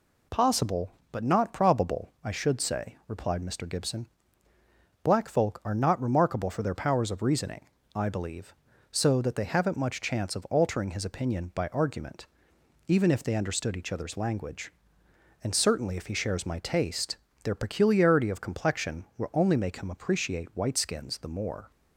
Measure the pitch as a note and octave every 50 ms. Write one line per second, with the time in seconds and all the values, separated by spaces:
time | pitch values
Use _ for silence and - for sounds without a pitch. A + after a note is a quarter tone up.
0 | _ _ _ _ _ _ - - - C4 B3 - - G2+ F#2+ F2 F2 - _ _
1 | _ _ - G#2+ A2 B2+ E3+ G#3+ A#3 - - - F#3+ - A#2+ G#2+ F#2+ E2 D#2+ -
2 | - - _ _ - A#2 G2 - - D3 C3+ A#2+ - - E2+ B1 - - - _
3 | _ - A2+ - - G2 F2 F2 F2+ F2+ - - F2+ E2+ F2+ F2+ F2+ - - A2
4 | A#2 - _ _ _ _ _ _ _ _ _ _ _ _ _ _ _ _ _ _
5 | _ D#3 F#3+ A3+ A3+ - - - A2 G#2+ - - _ G#2+ G#2+ A2 C3 D3+ F3+ -
6 | C3 A#2 B2 D3 E3+ - - G#2+ F#2+ F#2 - - G#2 G2+ F2+ - - C#3+ C#3 B2
7 | A#2 G#2 G2 F#2+ G#2+ B2+ D3+ C3 - - A1 - - _ _ _ _ _ _ G#2
8 | G#2 G#2 - F#2 F2 E2+ E2 F2+ G2 - - _ _ _ _ _ _ _ - -
9 | - D3+ C3+ B2+ B2 B2+ - - G#2 - - F3 F3+ G3 F3+ - C3+ B2 - -
10 | - - B2+ A#2 G2+ F#2 - G2+ - - - D3 E3 D#3+ - A#2 G2+ G2 E2+ G2
11 | G2 F#2 - - C3 B2+ A2 F2 F2 F2+ _ F#2 F2+ E2+ - C3+ D#3 C#3+ - -
12 | D#2 C#2 - - - _ _ _ _ _ _ _ _ _ _ _ _ - F3 F#3+
13 | G3 F3+ C#3+ A#2+ - - A2 G#2+ G#2 F#2+ - - - A#2 F#2 F#2 F2+ - F#2+ E2+
14 | D#2+ - - G2 G#2+ A#2 A2 G2+ - D2 - - - - _ _ _ _ _ _
15 | _ _ _ _ _ _ _ _ - G#2+ G2+ - - G#3 A3+ - A#2+ F#2+ F#2+ F2+
16 | - - G#2 - - G#2+ F#2+ F2 - F#2 E2+ E2+ - - - F3 C3 E2 E2+ -
17 | - - - _ _ _ _ _ _ A2+ G2+ - - - - - G#3 G#3+ G#3+ F#3+
18 | F3 E3 E3 D3+ A#2+ G#2 F#2+ - - - F2 - - D#3+ - - - E2+ D#2 E2
19 | F#2+ _ _ - A2 - - D3+ F3+ G3 E3+ A#2+ G2+ F2+ - - - F2+ F2 _
20 | - - F#3+ - - - F#2+ E2 E2 - _ E2+ G2 C3 C3+ - - - E2+ D2+
21 | C#2+ D2 - - - D#2+ D#2+ F#2 G#2+ F2+ - G1+ - - _ _ _ _ _